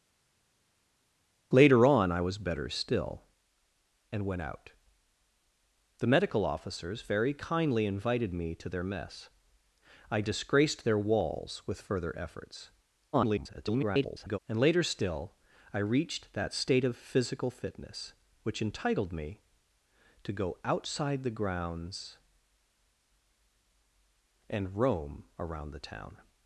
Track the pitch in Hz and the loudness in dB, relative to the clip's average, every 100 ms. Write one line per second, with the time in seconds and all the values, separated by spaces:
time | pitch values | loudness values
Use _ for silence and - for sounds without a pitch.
0 | _ _ _ _ _ _ _ _ _ _ | _ _ _ _ _ _ _ _ _ _
1 | _ _ _ _ _ 127 143 123 123 135 | _ _ _ _ _ 8 10 10 8 8
2 | 92 87 90 101 90 82 - - - 113 | 4 2 0 -2 -4 -4 -4 -8 -2 -2
3 | 55 - _ _ _ _ _ _ _ _ | -2 -10 _ _ _ _ _ _ _ _
4 | _ 107 98 90 73 50 - _ _ _ | _ -4 -4 -4 -6 -10 -18 _ _ _
5 | _ _ _ _ _ _ _ _ _ _ | _ _ _ _ _ _ _ _ _ _
6 | 117 143 196 113 85 76 101 - 85 113 | 2 4 4 0 0 -2 -8 -10 -8 -10
7 | - 104 123 143 - 165 160 113 104 98 | -2 0 0 -2 -4 0 2 2 0 -2
8 | 113 120 110 87 82 82 - 90 92 95 | -2 0 -2 -2 -4 -6 -6 -4 -4 -6
9 | - - - _ _ _ _ _ _ - | -8 -14 -20 _ _ _ _ _ _ -20
10 | - 110 107 101 - 139 147 - 120 107 | -4 -2 -2 -4 2 4 4 2 0 2
11 | 104 110 82 - - - - 98 - 95 | 2 2 0 -4 -10 -12 -8 -10 -4 -4
12 | 85 - 90 - - - - _ _ _ | -4 -6 -10 -12 -16 -18 -18 _ _ _
13 | _ 135 117 104 - - - 117 107 104 | _ 2 2 2 -2 -8 -2 0 2 0
14 | - - 95 101 - 110 143 170 165 - | 0 -6 -6 -6 -2 4 6 6 2 0
15 | 98 78 80 _ _ - - 104 104 127 | 0 0 -6 _ _ -20 -8 -2 2 2
16 | - - - - 98 - - 131 131 117 | 0 -8 -8 -6 -4 -4 2 2 2 -4
17 | - 135 120 - 127 - - - 71 - | 0 0 0 -4 -6 -6 -10 -10 -14 -14
18 | - _ _ _ 113 - 107 - 240 196 | -14 _ _ _ -6 -2 -4 -2 -2 0
19 | 92 80 76 107 _ _ _ _ _ _ | -2 -6 -8 -12 _ _ _ _ _ _
20 | _ _ - 101 92 - - 175 - - | _ _ -10 -4 -4 -4 -2 -2 -4 -4
21 | 143 139 131 110 101 90 85 85 85 95 | -2 -2 -4 -2 -2 -2 -4 -6 -10 -12
22 | - - _ _ _ _ _ _ _ _ | -16 -20 _ _ _ _ _ _ _ _
23 | _ _ _ _ _ _ _ _ _ _ | _ _ _ _ _ _ _ _ _ _
24 | _ _ _ _ _ 107 95 101 131 90 | _ _ _ _ _ -4 -4 0 0 0
25 | 73 71 - - 85 78 73 73 - 55 | -4 -12 -16 -10 -8 -8 -10 -12 -12 -14
26 | 50 - _ _ | -14 -18 _ _